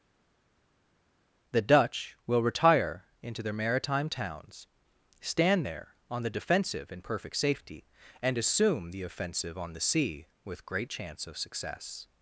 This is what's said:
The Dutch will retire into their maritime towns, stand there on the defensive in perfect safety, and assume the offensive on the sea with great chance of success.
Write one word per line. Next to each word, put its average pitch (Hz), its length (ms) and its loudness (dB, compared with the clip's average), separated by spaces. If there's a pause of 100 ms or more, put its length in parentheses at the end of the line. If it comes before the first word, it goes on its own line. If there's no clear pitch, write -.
(1500)
The 117 80 6
Dutch 123 560 4 (100)
will 120 160 4
retire 113 640 4 (180)
into 117 180 -8
their 107 120 -4
maritime 131 560 0
towns, - 580 -8 (540)
stand 170 460 2
there 82 240 -8 (200)
on 120 140 -4
the 113 80 -2
defensive 110 600 0
in 90 100 -10
perfect - 360 -6
safety, - 480 -2 (360)
and 127 160 0
assume 117 540 2
the 95 120 -6
offensive 87 540 -6
on 85 160 -6
the 80 80 -8
sea 87 460 0 (160)
with - 220 -10
great 104 260 -4
chance 82 380 -10
of 78 100 -12
success. - 680 -10 (160)